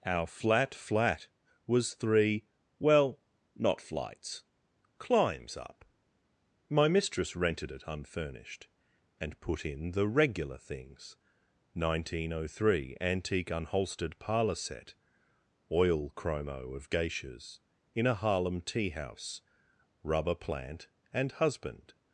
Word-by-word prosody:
Our 85 Hz, -3 st, +1 dB
flat 110 Hz, +9 st, +3 dB
flat 110 Hz, -3 st, +1 dB, 0.4 s
was 120 Hz, 0 st, +3 dB
three, 110 Hz, -1 st, +3 dB, 0.3 s
well, 145 Hz, -4 st, +6 dB, 0.3 s
not -, -, +1 dB
flights, -, -, -7 dB, 0.5 s
climbs -, -, +2 dB
up. -, -, -14 dB, 0.9 s
My 150 Hz, 0 st, +7 dB
mistress 195 Hz, -, +2 dB
rented 85 Hz, -2 st, 0 dB
it -, -, -12 dB
unfurnished, 75 Hz, -2 st, -9 dB, 0.5 s
and -, -, -7 dB
put -, -, -4 dB
in 80 Hz, +4 st, -6 dB
the 100 Hz, +2 st, +2 dB
regular 105 Hz, -, +3 dB
things, 65 Hz, +1 st, -13 dB, 0.6 s
nineteen 80 Hz, 0 st, -1 dB
oh 80 Hz, -1 st, -4 dB
three 80 Hz, -8 st, +1 dB
antique 90 Hz, 0 st, 0 dB
unholstered 85 Hz, 0 st, -2 dB
parlour 110 Hz, 0 st, +1 dB
set, -, -, -8 dB, 0.8 s
oil 80 Hz, -6 st, +3 dB
chromo 70 Hz, -4 st, -5 dB
of 70 Hz, +3 st, -11 dB
geishas 80 Hz, -8 st, -3 dB, 0.3 s
in 115 Hz, +1 st, +2 dB
a 125 Hz, -, +5 dB
Harlem 90 Hz, -4 st, +1 dB
tea 105 Hz, +1 st, -1 dB
house, 75 Hz, -6 st, -8 dB, 0.6 s
rubber 80 Hz, +2 st, 0 dB
plant 75 Hz, 0 st, -8 dB, 0.2 s
and 130 Hz, +1 st, 0 dB
husband. 155 Hz, -4 st, -2 dB
90 Hz, 110 wpm, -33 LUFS, 80-110 Hz, 0.9 s, My